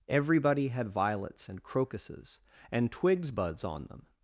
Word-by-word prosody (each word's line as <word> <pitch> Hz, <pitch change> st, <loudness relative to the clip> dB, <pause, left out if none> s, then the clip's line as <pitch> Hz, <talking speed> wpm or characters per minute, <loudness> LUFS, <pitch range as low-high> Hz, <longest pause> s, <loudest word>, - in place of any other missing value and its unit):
Everybody 145 Hz, -1 st, +4 dB
had 120 Hz, -3 st, -3 dB
violets 100 Hz, +1 st, -2 dB
and 95 Hz, -1 st, -12 dB
crocuses 130 Hz, 0 st, -5 dB, 0.3 s
and 120 Hz, 0 st, +1 dB
twigs 180 Hz, -4 st, +2 dB
buds 90 Hz, -9 st, -3 dB
on -, -, -6 dB
them. -, -, -19 dB
125 Hz, 140 wpm, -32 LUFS, 105-145 Hz, 0.3 s, Everybody